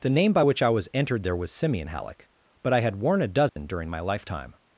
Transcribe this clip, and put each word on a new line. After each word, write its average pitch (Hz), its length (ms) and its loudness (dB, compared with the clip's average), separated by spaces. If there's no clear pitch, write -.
The 131 80 -2
name 180 240 4
by 170 100 4
which 143 220 4
I 123 60 4
was 110 240 2
entered 131 300 0
there 90 120 0
was 87 160 -4
Simeon 101 380 -2
Halleck, - 400 -12
but 127 100 2
I 123 60 4
had 107 220 0
worn 180 200 2
a 131 60 0
dozen 95 400 0
during 82 220 -6
my 82 100 -6
lifetime. 85 560 -6